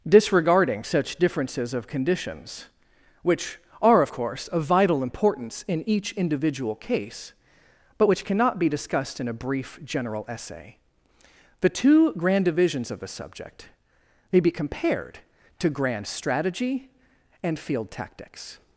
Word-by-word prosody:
Disregarding 185 -2 +6
such 145 -5 -1
differences 135 -7 -1
of 120 - -4
conditions 155 +6 -4 0.6
(which - - -1 0.2
are, 225 0 +8
of - - 0
course, 120 -2 -6
of 170 -2 -2
vital 175 -3 +4
importance 125 - -2
in 165 -2 -3
each 210 -3 0
individual 145 - -2
case, 240 - -5 0.6
but 215 - +5
which 195 -2 +2
cannot 215 0 +1
be 165 -2 +3
discussed 145 -2 -4
in 125 - -4
a 115 - -5
brief 130 +5 -6
general 120 -7 -5
essay), 120 -1 -12 0.8
the 185 - +5
two 305 +4 +6
grand 185 +2 +2
divisions 165 -8 +1
of - - -8
the - - -10
subject - - -14 0.6
may 185 - +7
be 170 -1 +3
compared 175 - -3 0.4
to 175 - +1
grand 130 -8 -2
strategy 250 - -3 0.5
and 165 -4 -2
field 135 - -5
tactics. - - -13
165 Hz, 135 wpm, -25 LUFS, 135-195 Hz, 0.8 s, are